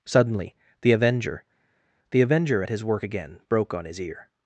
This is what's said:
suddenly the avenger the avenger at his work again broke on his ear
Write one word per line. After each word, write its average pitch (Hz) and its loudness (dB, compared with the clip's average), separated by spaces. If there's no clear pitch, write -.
suddenly 117 0
the 120 6
avenger 113 0
the 127 4
avenger 135 2
at 90 -6
his 107 -6
work 110 -2
again 98 -10
broke 110 0
on 87 -8
his 85 -12
ear 85 -12